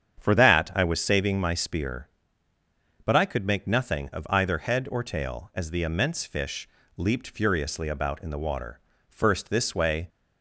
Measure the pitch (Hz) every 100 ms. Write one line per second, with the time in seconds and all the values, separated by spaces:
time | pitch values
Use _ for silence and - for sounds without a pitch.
0 | _ - - 104 123 80 80 101 87 82
1 | - 101 98 98 87 85 - 85 69 62
2 | - _ _ _ _ _ _ _ _ _
3 | - 131 196 113 98 101 - 117 - 76
4 | 69 82 - 98 92 80 - 123 131 123
5 | 117 82 65 60 - - 80 87 82 82
6 | 139 170 - 73 69 - - _ _ -
7 | 90 120 - - 104 87 71 - 78 73
8 | 73 73 80 73 78 67 58 - _ _
9 | _ - 110 95 - 110 - 92 82 78
10 | 85 _ _ _